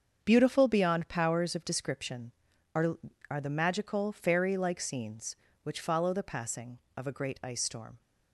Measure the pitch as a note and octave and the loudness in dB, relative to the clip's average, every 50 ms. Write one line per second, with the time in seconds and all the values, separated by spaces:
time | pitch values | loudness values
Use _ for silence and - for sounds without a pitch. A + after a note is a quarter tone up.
0 | _ _ _ _ _ - A3 B3 B3+ B3 - C4+ C4+ B3 A3+ G#3 F#3 E3+ E3 E3 | _ _ _ _ _ 6 8 8 8 6 6 6 6 6 6 4 4 4 2 0
1 | E3 _ - F3 E3 E3 E3 E3+ F3 E3 - E3+ - - E3 - - - C3+ _ | -2 _ 0 2 2 2 2 2 0 -2 -4 -6 -4 -4 -4 -4 -4 -4 -6 _
2 | - - B2+ A#2+ A#2 A#2+ _ _ _ _ _ _ _ _ _ D#3+ E3 E3 D#3+ - | -6 -10 -10 -10 -10 -14 _ _ _ _ _ _ _ _ _ 0 0 0 -2 -4
3 | - - _ _ - _ C#3 D3 C3+ C#3+ C#3+ D3+ D#3+ F3+ F3+ G#3 G3+ - - G3+ | -12 -18 _ _ -10 _ -6 -4 -4 -2 0 2 0 0 0 -2 -4 -2 -2 -2
4 | G3+ G#3+ G#3 - - F3+ E3+ F3+ F#3 F#3+ G3 F#3 F#3 F3+ F3 - - - - B2+ | -2 -2 -6 -2 2 2 4 4 2 0 0 0 0 -2 -2 -4 -6 -6 -6 -6
5 | A2+ G#2+ A2 A2+ - - - _ _ _ _ _ _ D3+ D3 - - - E3 E3 | -6 -8 -10 -10 -12 -12 -14 _ _ _ _ _ _ -8 -8 -6 -4 -2 0 0
6 | E3+ F3+ F#3 G3+ F#3+ - - C3 A#2 A2+ - B2 A#2 B2 B2 - _ _ _ C3 | 0 0 -2 -2 -6 -6 -6 -6 -6 -6 -8 -10 -10 -14 -16 -18 _ _ _ -8
7 | B2+ C#3+ C3+ - C#3 C3+ B2+ - - B2+ A#2+ A#2 - - - A#2 A2 A#2 A#2+ - | -8 -8 -6 -6 -6 -6 -6 -8 -10 -8 -6 -4 -6 -6 -6 -10 -14 -14 -18 -20
8 | _ _ _ _ _ _ | _ _ _ _ _ _